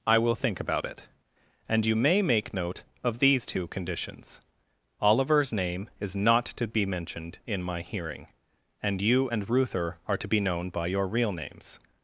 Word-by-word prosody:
"I 110 Hz, 0 st, +7 dB
will 115 Hz, +1 st, +3 dB
think -, -, -1 dB
about -, -, -1 dB
it." -, -, -10 dB, 0.6 s
"And 110 Hz, -1 st, +3 dB
you 110 Hz, 0 st, +3 dB
may 150 Hz, -, +5 dB
make 115 Hz, -, +1 dB
note 90 Hz, -2 st, -4 dB, 0.2 s
of 120 Hz, -1 st, -1 dB
these 135 Hz, -2 st, +5 dB
two 90 Hz, -2 st, -2 dB
conditions: 90 Hz, 0 st, -6 dB, 0.6 s
Oliver's 135 Hz, +6 st, +4 dB
name 95 Hz, 0 st, -2 dB
is 100 Hz, -1 st, -4 dB
not 115 Hz, +4 st, +4 dB
to 120 Hz, -, -2 dB
be 110 Hz, -1 st, +1 dB
mentioned 85 Hz, -2 st, -6 dB
in 100 Hz, -5 st, -2 dB
my 90 Hz, -1 st, -4 dB
hearing, 85 Hz, -5 st, -7 dB, 0.5 s
and 100 Hz, -2 st, -1 dB
you 125 Hz, +5 st, +4 dB
and 110 Hz, -4 st, -3 dB
Reuther 95 Hz, -9 st, 0 dB
are 100 Hz, -2 st, +1 dB
to -, -, -6 dB
be 110 Hz, -, +3 dB
known 90 Hz, -2 st, -1 dB
by 85 Hz, -1 st, -3 dB
your 95 Hz, +2 st, 0 dB
real 115 Hz, +2 st, +1 dB
names." 75 Hz, -5 st, -8 dB
105 Hz, 180 wpm, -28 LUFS, 90-115 Hz, 0.6 s, I